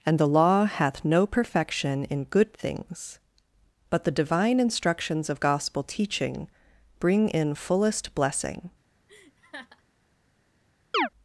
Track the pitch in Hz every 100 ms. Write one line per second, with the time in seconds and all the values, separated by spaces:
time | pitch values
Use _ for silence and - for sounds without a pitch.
0 | - 156 147 151 170 196 208 - 143 -
1 | 151 170 208 - - 175 156 - 139 139
2 | 139 143 135 196 214 - - - - 170
3 | - - _ _ _ _ _ _ _ 170
4 | 170 143 151 170 220 254 240 - 175 170
5 | - 156 156 143 147 143 - - 139 -
6 | 208 - 131 127 127 _ _ _ _ _
7 | 175 202 214 160 151 147 - 185 214 214
8 | - - 135 - 69 - 180 _ _ _
9 | _ 427 285 _ _ 294 247 - _ _
10 | _ _ _ _ _ _ _ _ _ -
11 | 370 _